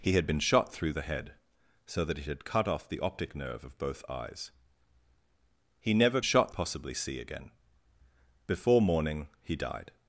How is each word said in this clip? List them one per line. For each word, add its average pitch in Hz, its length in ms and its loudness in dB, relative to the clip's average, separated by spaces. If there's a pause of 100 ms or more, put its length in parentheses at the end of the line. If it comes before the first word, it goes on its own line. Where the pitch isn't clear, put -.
He 95 120 2
had 87 120 4
been 76 140 0
shot - 340 2
through 78 200 -2
the 76 100 -4
head, - 300 -6 (520)
so - 200 -4
that 76 120 -2
it 71 80 -8
had 71 180 -6
cut 110 240 0
off 80 220 -2
the 78 100 -6
optic - 360 -4
nerve 65 280 -8
of 62 140 -16
both 69 320 -4
eyes. 62 420 -10 (1300)
He 110 140 2
never 120 280 6
shot - 340 2
possibly 69 420 -6
see 67 240 -6
again. 67 320 -12 (960)
Before 120 340 4
morning 78 460 2 (160)
he 85 120 -4
died. - 360 -8 (180)